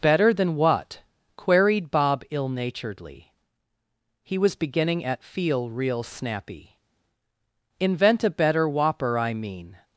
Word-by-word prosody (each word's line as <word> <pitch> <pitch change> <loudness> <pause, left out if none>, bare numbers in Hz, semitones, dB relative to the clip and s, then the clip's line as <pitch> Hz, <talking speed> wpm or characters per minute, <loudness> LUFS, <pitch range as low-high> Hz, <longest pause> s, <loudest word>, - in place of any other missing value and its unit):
"Better 160 +9 +6
than 185 -6 0
what?" 160 +2 +1 0.3
queried 195 -2 +3
Bob 140 -3 +2
ill 140 -3 -3
naturedly. 115 - -8 0.9
He 190 - -5
was 200 -1 +2
beginning 165 +2 -1
at 130 -1 -4
feel 145 -10 -3
real 125 0 -3
snappy. 115 -4 -10 1.0
"Invent 200 +5 +3
a 215 - +4
better 160 0 +2
whopper, 150 -5 0
I 115 0 -1
mean?" 95 -5 -10
150 Hz, 120 wpm, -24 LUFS, 120-175 Hz, 1.0 s, Better